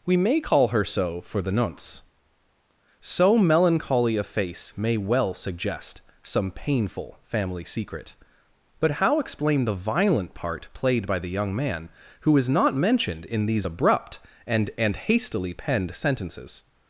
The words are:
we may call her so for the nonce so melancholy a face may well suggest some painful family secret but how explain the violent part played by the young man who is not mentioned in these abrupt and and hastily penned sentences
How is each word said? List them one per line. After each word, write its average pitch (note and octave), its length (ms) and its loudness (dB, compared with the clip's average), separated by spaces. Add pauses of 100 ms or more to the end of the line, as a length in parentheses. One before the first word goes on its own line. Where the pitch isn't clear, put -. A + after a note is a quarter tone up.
we F3+ 120 4
may A3+ 240 2
call C#3+ 280 4
her G#2 140 2
so F2 380 -2
for G2 220 -4
the F#2+ 80 -2
nonce G2+ 500 -2 (1000)
so G#3 360 4
melancholy D#3+ 800 4
a G#2 60 0
face - 560 -4
may A2+ 180 0
well G#2 380 0
suggest F2+ 680 -6 (200)
some F#2+ 300 -2
painful G2+ 720 -4
family F#2 400 -4
secret - 500 -8 (640)
but D#3+ 140 2 (100)
how C4 160 2
explain D3 460 0
the A2+ 100 0
violent G#2+ 600 0
part - 380 -6
played B2 360 0
by G2 100 0
the F2 120 -4
young G2 240 -2
man E2 340 -4 (320)
who D3+ 160 4
is B2+ 120 4
not F3 280 2
mentioned C3 500 0
in G#2+ 200 0
these G#2+ 200 0
abrupt A2+ 560 0 (260)
and A2 300 0
and G#2 220 0
hastily G2+ 560 0
penned F#2+ 420 -2
sentences G2+ 680 -4 (260)